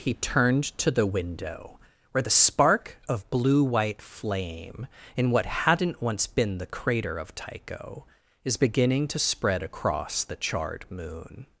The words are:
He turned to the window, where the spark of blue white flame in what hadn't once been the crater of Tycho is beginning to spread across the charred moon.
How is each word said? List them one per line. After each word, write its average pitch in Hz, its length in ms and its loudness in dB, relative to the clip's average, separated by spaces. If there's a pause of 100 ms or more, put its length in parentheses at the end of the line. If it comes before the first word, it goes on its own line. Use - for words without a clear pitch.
He 123 140 -2
turned 131 480 2 (160)
to - 100 2
the 117 160 2
window, 87 720 -6 (340)
where 131 120 0
the 123 80 -2
spark - 680 4 (100)
of 113 220 -4
blue 135 340 4
white 110 380 0
flame 95 880 -6 (280)
in 127 140 2
what 117 160 2
hadn't 175 560 0
once 113 240 -2
been 104 320 -2
the 90 80 -6
crater 110 540 -4
of 78 160 -10
Tycho - 720 -12 (360)
is 127 140 0
beginning 131 520 2
to - 100 -4
spread - 420 0
across - 640 -4
the - 120 -6
charred 82 540 -6
moon. 82 560 -12 (160)